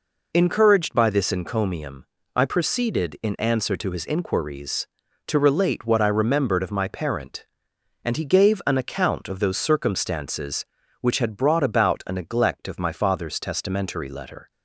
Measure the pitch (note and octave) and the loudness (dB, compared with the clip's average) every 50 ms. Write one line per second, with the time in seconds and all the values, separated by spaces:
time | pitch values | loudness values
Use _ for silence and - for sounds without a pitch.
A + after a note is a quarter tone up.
0 | _ _ _ _ _ _ - F3 F3+ E3+ - G#3 A3 G#3 G3+ F#3+ D#3+ - - B2+ | _ _ _ _ _ _ 2 2 2 4 4 4 6 6 6 4 2 0 2 2
1 | A2+ A2 G2 G2+ F#2+ - G2 F#2 E2+ - - A2+ G#2+ F#2+ F2+ D#2+ D2+ C#2+ C#2 C2+ | 2 4 4 2 2 2 -2 -4 -4 -2 -2 0 0 0 -2 -4 -6 -10 -12 -14
2 | - _ _ _ _ _ _ - C3+ - - C3+ B2+ - - - B3 A#3 D3+ G#2 | -18 _ _ _ _ _ _ 0 0 2 0 -2 -2 -2 -2 -2 -2 -2 0 -2
3 | F2+ D#2+ - - - G#2+ G2+ - - A#2 A#2 A2+ - - G2 F2 - G2 F2 E2+ | -2 -2 -4 -4 -4 -4 -4 -2 0 0 0 0 0 -2 -4 -2 -2 -4 -4 -4
4 | - - D3 F3 F3 - - F2 D2+ D2+ C#2+ C#2 C#2+ C#2 - - - _ _ _ | -4 -4 -4 -4 -2 0 -2 -2 -2 -2 -8 -8 -8 -8 -8 -8 -8 _ _ _
5 | _ _ _ _ _ - - D3 C#3+ C#3+ C#3 E3+ G3 E3+ A#2 - - A2+ A2+ G#2+ | _ _ _ _ _ -2 0 4 4 4 4 4 2 0 0 -2 0 2 2 4
6 | G#2+ G#2 G#2 G#2+ G#2+ A2+ C3+ D3 C#3+ G2 F#2+ F2 F#2 E2+ G2+ G2 F#2+ F#2+ - - | 4 4 4 2 2 2 2 0 2 2 0 0 0 -2 -2 -2 -2 -4 -4 -4
7 | D#3 C#3+ A2 D2+ C2+ C2+ - - - _ _ _ _ _ _ _ _ _ _ _ | -4 -4 -2 -4 -6 -10 -14 -16 -16 _ _ _ _ _ _ _ _ _ _ _
8 | _ A#2 B2 D3 D#3+ C#3 F3 F#3+ G3 G#3 A3 F#3+ - C#3+ C3+ C3 B2+ - - - | _ -4 -4 -4 0 2 4 6 6 6 4 2 0 0 0 0 0 -4 -2 0
9 | F#3+ D3 F2+ C2+ - - F#2+ F#2+ G#2 F#2+ F#2+ - - - D#3 D3 - A#2 F#2+ - | 0 0 0 -2 -4 -8 -2 0 0 0 0 -2 0 0 0 2 2 -2 -2 -2
10 | - - F2 D2+ C#2+ - - - D2 C#2+ C#2+ - - _ _ _ _ _ _ _ | -2 -4 -4 -4 -4 -6 -6 -6 -6 -6 -6 -8 -10 _ _ _ _ _ _ _
11 | - B2 - - B2+ A2 G#2 - C3 C#3+ D#3+ E3 D3+ A#2+ G2 A#2+ G#2+ F#2+ - - | -2 -2 0 0 -2 -2 -2 0 0 2 2 2 0 2 2 2 4 4 2 0
12 | - - F#2 F2+ F2 _ A#2 A#2+ A#2 F#2+ - _ - - E2+ - F2+ E2 D#2+ - | -4 -6 -4 -4 -4 _ 0 2 2 2 0 _ -10 -10 -6 -4 -4 -4 -2 0
13 | G#2+ G2 F#2+ F2 F2 D#2 - - - - F2 - - F#2+ F#2+ G2 G2 F2+ - E2 | 0 0 0 0 -2 -8 -8 -6 -6 -6 -6 -6 -4 -4 -4 -2 -4 -4 -6 -8
14 | D2 C#2 C2+ C#2 C2+ - - - - _ _ _ | -8 -6 -8 -10 -12 -12 -14 -18 -18 _ _ _